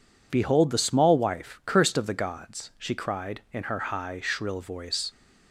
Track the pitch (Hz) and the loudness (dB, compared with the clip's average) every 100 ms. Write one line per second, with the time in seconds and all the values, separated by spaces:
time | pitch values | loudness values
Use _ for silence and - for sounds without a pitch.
0 | _ _ _ 127 113 139 156 120 - 131 | _ _ _ 0 4 4 4 2 2 4
1 | 160 151 110 85 - - - 196 165 - | 6 6 4 -2 -10 -14 2 4 4 2
2 | 107 98 95 80 - - - _ - 123 | -2 -2 -4 -6 -14 -14 -16 _ -8 -4
3 | - 98 92 107 _ 113 - 104 - 98 | -4 -4 -6 -10 _ -10 -6 -4 -4 -6
4 | 90 92 - - 104 92 92 90 87 - | -6 -6 -6 -4 -4 -4 -6 -10 -6 -6
5 | - _ _ _ _ | -6 _ _ _ _